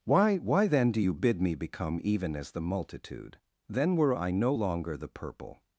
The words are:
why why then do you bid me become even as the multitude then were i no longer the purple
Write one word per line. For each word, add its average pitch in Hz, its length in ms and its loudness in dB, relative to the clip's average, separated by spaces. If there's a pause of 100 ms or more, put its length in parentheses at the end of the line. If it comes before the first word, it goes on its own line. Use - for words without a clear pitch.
why 196 340 4
why 165 320 2
then 127 260 4
do 110 80 0
you 95 160 2
bid 92 260 2
me 90 140 4
become 82 480 -4
even 92 320 0
as 73 160 -8
the 87 100 -6
multitude 76 800 -8 (280)
then 147 280 0
were 147 200 4
i 90 160 -2
no 113 220 2
longer 87 460 -2
the 73 100 -8
purple - 540 -12 (180)